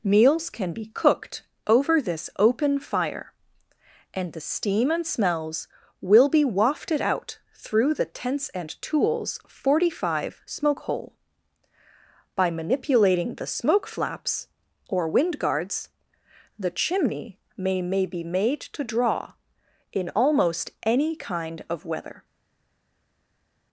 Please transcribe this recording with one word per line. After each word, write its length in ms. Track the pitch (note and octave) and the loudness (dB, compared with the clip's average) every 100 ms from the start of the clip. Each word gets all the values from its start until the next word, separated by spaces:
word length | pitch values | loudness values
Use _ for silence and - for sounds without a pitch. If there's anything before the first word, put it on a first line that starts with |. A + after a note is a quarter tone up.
Meals 460 | G3 G#3 B3 D#4+ E4 | 4 6 6 4 -4
can 240 | - F3+ | -6 -6
be 140 | E3+ A3 | -4 -8
cooked 560 | - D4+ - - - _ _ - | 2 2 2 -4 -16 _ _ 2
over 340 | A#3 C#4 D#4+ | 2 4 0
this 260 | G#3 D#3+ - - | 0 -6 -8 2
open 400 | A3 B3 D4 C#4 | 2 4 0 0
fire, 540 | - F#3+ E3 - - _ _ _ _ _ _ - _ | -2 -2 -2 -4 -12 _ _ _ _ _ _ -20 _
and 180 | - F3+ | -6 -6
the 80 | E3 | -8
steam 480 | - - G#3+ G3 C4 | -8 -4 -2 0 0
and 160 | E4+ | 0
smells 640 | E4 - F#3+ E3 D#3 D#3+ - _ _ _ | -2 0 0 0 -4 -8 -12 _ _ _
will 260 | F3+ G#3+ C#4 | 6 8 8
be 160 | D#4 | 4
wafted 580 | C#4+ F#3+ A#3 C#4 - D4 | 4 2 2 0 -2 -2
out 360 | G3 D#3+ - - _ | 0 -2 -4 -18 _
through 380 | - - A3 C4+ | -20 0 2 2
the 180 | D4+ E3 | 0 -2
TENTS 380 | - B3 C#4 - | -4 -4 -4 -4
AND 320 | F#3 D#3 - | -8 -8 -10
TOOLS 580 | - D4+ F#3+ C#3+ - - _ | -2 2 2 0 -4 -10 _
forty 520 | - C4+ D4+ E4+ - | -4 0 2 2 0
five 420 | F3+ D#3 G2+ - - | -2 -2 -4 -10 -14
smoke 340 | - D4 C#4+ | -2 -2 -2
hole. 320 | - B2+ - _ _ _ _ _ _ _ _ _ _ _ _ | -4 -6 -6 _ _ _ _ _ _ _ _ _ _ _ _
By 140 | - F3+ | 0 0
manipulating 840 | E3 D#3+ C#4 - B3+ G3 F3+ E3+ | 0 -2 -2 2 4 4 4 -2
the 120 | - C3 | -6 -8
smoke 380 | - B3 G4 | -2 2 0
flaps 640 | - - C#3 D#3+ - - - _ _ _ _ | 0 -6 -4 -4 -6 -8 -10 _ _ _ _
or 180 | F#3 E3 | -4 0
wind 300 | F#3+ F4 D4+ | 2 0 -2
guards 520 | D#3+ C#3 F#3 - - _ _ _ _ - _ - | -2 -2 -4 -10 -10 _ _ _ _ -20 _ -8
the 140 | F#3 | -6
"chimney" 680 | - - F#4+ C4+ D3 D#3+ - _ | -4 -2 0 0 -2 -10 -16 _
may 280 | - F#3+ F#3 | -6 -2 -2
may 240 | F3+ G3 F#3 | 0 -2 -2
be 160 | F3 | -4
made 380 | E3+ F3+ G#3+ C#4+ | -4 0 0 -2
to 220 | - - | -8 -8
draw, 500 | B3 A#3 B3 D3 - - _ _ _ _ _ | -4 0 0 -2 -6 -16 _ _ _ _ _
in 160 | G3 F3+ | -4 -2
almost 560 | - C4+ D4 F3 E3 - _ | 0 2 4 2 0 -10 _
any 320 | A3+ B3 D#4 | 0 2 0
kind 480 | D#4+ - F3 D#3+ E3 - | -4 -6 -6 -6 -10 -6
of 160 | E3+ | -6
weather. 340 | - D#3 - - _ _ _ _ _ _ _ _ _ _ _ _ _ _ _ | -4 -6 -6 -16 _ _ _ _ _ _ _ _ _ _ _ _ _ _ _